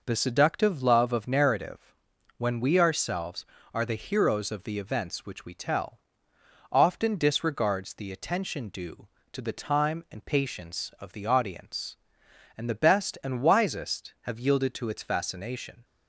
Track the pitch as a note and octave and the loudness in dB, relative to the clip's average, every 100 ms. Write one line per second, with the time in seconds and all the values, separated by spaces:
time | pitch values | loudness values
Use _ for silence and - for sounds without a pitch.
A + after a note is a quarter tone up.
0 | - A2+ C3+ B2 D3+ - G#3 D#3 B2+ A#2 | -2 -2 0 4 4 6 0 2 4 6
1 | A#2+ A#2+ A2+ C#3 C#3+ G#2 D#2+ E2+ _ _ | 6 0 0 2 4 2 -4 -12 _ _
2 | _ _ _ _ A#2+ A#2 B2+ F3+ E3+ D3+ | _ _ _ _ -2 0 2 4 4 2
3 | - F2+ F2 - - - - A2+ A2+ A2+ | -2 -4 -4 -10 -18 -20 -8 -4 -2 -4
4 | - G#3 E3 G#2 G2+ G#2 A2 G#2 G2+ B2+ | -2 2 2 2 -2 -6 -4 -6 -2 -4
5 | F2 - - F#2+ - - - C#3 - - | -4 -8 -10 -12 -14 -10 -2 -2 -2 -12
6 | _ _ _ _ _ _ - C3 E3 - | _ _ _ _ _ _ 0 4 4 4
7 | A3+ G3 D3 - D#3+ C#3+ G#2+ F#2+ G2 - | -2 2 2 2 -2 0 0 0 -6 -10
8 | G2+ F#2+ - F3+ F#3+ C#3+ A2 F#2+ F2 - | -8 -8 -4 -4 -4 -6 -6 -8 -10 -10
9 | G2+ _ _ - A#2 - - D3 D3+ E3 | -20 _ _ -6 -6 -6 -2 2 2 -2
10 | - A2 - C#3+ C3+ - E2 - - - | -10 -16 -2 -2 0 -8 -10 -10 -10 -12
11 | G2 G#2+ G2+ B2+ A2+ E2+ - - - - | -12 -6 2 2 2 -8 -12 -12 -12 -16
12 | _ _ _ - - - A#2 A2 D#3 G3 | _ _ _ -20 -20 -8 -4 4 4 4
13 | - - C#3 B2+ C#3 G#3 G3+ G2 D2+ - | 0 -8 -6 2 4 4 2 -2 -6 -8
14 | - _ - A2+ B2+ C#3 C3 - A2+ G#2 | -8 _ -8 -2 2 2 0 -2 -6 -6
15 | - F#2 - F2+ G#2 B2 - A2 - _ | -2 -2 -2 -8 -8 -8 -12 -16 -20 _